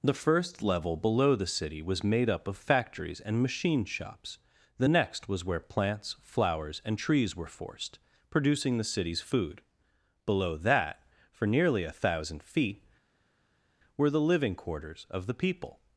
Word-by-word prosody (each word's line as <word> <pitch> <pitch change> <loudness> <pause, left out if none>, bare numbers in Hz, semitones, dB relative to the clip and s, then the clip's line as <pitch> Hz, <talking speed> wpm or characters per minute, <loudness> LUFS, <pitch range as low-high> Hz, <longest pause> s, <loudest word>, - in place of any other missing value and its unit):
The 145 0 +3
first 170 +3 +1
level 90 -4 0
below 125 - +4
the 100 -5 -3
city 80 -2 -3
was 90 +3 -3
made 115 +4 +3
up 110 - 0
of 100 0 -5
factories - - 0
and 110 +2 -2
machine 130 - +1
shops. - - -8 0.4
The 130 +2 +5
next 165 +2 +3
was 95 -3 -3
where 90 -2 -2
plants, 105 +2 -2
flowers, 75 -1 -1
and 110 0 -1
trees 120 - +2
were - - -8
forced, - - -10 0.3
producing 145 -4 +2
the 110 0 -1
city's 85 -6 -1
food. - - -2 0.6
Below 95 -6 +1
that, - - +3 0.3
for 110 - -2
nearly 145 - +4
a 80 -3 -7
thousand 80 -2 -2
feet, - - -1 1.1
were 145 +1 +4
the 155 +1 +2
living 150 - +3
quarters 80 -2 -10
of 95 -1 -6
the 125 - -2
people. 180 +6 -3
105 Hz, 160 wpm, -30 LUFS, 85-140 Hz, 1.1 s, The